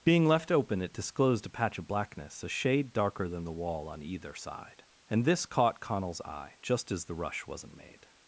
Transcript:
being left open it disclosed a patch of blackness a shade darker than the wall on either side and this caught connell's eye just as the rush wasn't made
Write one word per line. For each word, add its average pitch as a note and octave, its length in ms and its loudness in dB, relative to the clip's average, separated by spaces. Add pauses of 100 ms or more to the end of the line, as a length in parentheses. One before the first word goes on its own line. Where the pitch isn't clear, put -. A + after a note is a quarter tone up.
being E3 240 6
left D#3+ 240 4
open B2 300 2
it F2+ 120 -4
disclosed B2 520 2
a - 40 -10
patch A#2 280 0
of E2+ 100 -8
blackness G2+ 560 -4
a F2+ 60 -6
shade C3+ 420 0
darker G2+ 360 0
than F2 160 -4
the E2 80 -6
wall D#2+ 360 -4
on D2+ 140 -10
either D#2 320 -8
side - 500 -12 (240)
and A#2 180 2
this E3+ 200 2
caught - 340 2
connell's F#2 420 -4
eye D2 420 -10
just - 300 -2
as F2 140 -4
the E2+ 100 -8
rush D#2+ 320 -6
wasn't D2 280 -12
made - 320 -20 (200)